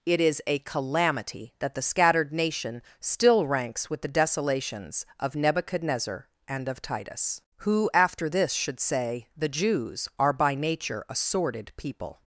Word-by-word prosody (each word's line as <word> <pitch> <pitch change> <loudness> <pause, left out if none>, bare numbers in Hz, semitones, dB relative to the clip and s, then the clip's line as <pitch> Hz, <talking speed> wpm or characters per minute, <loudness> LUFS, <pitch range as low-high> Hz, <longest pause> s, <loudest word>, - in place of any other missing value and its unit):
It 175 0 +2
is 160 -3 +3
a 145 - +2
calamity 140 -5 -1
that - - -4
the 130 - -4
scattered 165 -1 +5
nation 155 -8 -2 0.2
still 235 -5 +5
ranks 130 -5 -2
with 155 - -6
the - - -4
desolations 140 - 0
of 140 +1 -3
Nebuchadnezzar 150 -3 -1 0.2
and 135 -1 -5
of 130 -1 -5
Titus. - - -4 0.2
Who 210 +1 +1
after 180 -2 +5
this 180 -2 +1
should 135 -1 -1
say 120 -2 -1
the 155 0 -1
Jews 160 - -1
are 140 +1 +4
by 140 +1 +2
nature 160 +3 -3
a - - -10
sordid - - -1
people? - - -10
150 Hz, 150 wpm, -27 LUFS, 135-165 Hz, 0.2 s, scattered